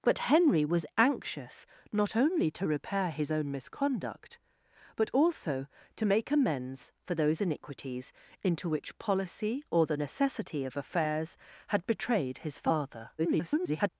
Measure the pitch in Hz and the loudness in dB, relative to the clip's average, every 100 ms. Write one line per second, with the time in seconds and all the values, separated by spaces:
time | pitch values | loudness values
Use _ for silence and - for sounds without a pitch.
0 | - - - 311 339 170 151 170 - - | 0 0 4 6 6 4 4 2 0 2
1 | 247 262 - - 120 - - - - 208 | 4 2 -6 -10 -12 -14 -18 -20 -4 -2
2 | 208 226 285 370 165 - 165 147 - 196 | 0 2 2 2 0 0 -2 -2 -2 -2
3 | 185 147 147 156 147 139 - - 285 240 | -2 -2 -2 0 -2 -4 -8 -4 -2 0
4 | 123 - - - _ _ _ _ - - | -4 -10 -18 -20 _ _ _ _ -16 -2
5 | 220 262 339 - 175 135 139 - - - | 0 4 2 0 -2 -2 -4 -14 -20 -4
6 | 214 208 - 294 226 135 127 131 - _ | 2 2 2 2 2 0 -4 -10 -14 _
7 | - 160 151 160 190 147 - 139 135 127 | -4 2 2 2 0 -2 -6 -8 -6 -6
8 | - _ - - 185 170 175 156 - - | -8 _ -20 -4 -2 0 0 -2 -4 -8
9 | - 190 190 - 214 254 - 170 160 147 | -2 -2 -2 -4 -4 -4 0 2 2 0
10 | 147 - 277 - - 147 135 143 - 180 | -4 -2 -2 -2 -4 -4 -4 -6 -4 -2
11 | 156 151 160 - - - - 202 - - | 0 -2 -4 -10 -20 -20 -2 -2 0 -2
12 | - 226 131 131 156 - 175 156 139 117 | 0 0 0 -6 -8 -4 0 0 0 -8
13 | 117 - 170 190 170 311 349 151 196 | -14 -4 0 0 2 0 0 0 0